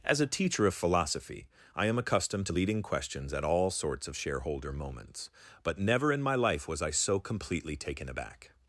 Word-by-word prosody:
"As 150 - +4
a 150 - +5
teacher 170 - +2
of 95 - +4
philosophy 85 -5 0 0.3
I - - +2
am 115 +3 +2
accustomed 105 -4 +1
to 85 - -2
leading 100 +5 +1
questions 70 -7 -4
at - - -2
all 90 +2 +3
sorts 95 - -2
of - - -8
shareholder 70 -1 -4
moments, 70 -3 -9 0.3
but - - -2
never 125 +9 +4
in 140 0 +1
my 135 0 +2
life 110 - +2
was - - -4
I - - -1
so 95 - +3
completely 85 -8 -4
taken 65 - -7
aback. 65 - -10
95 Hz, 195 wpm, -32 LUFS, 75-115 Hz, 0.3 s, a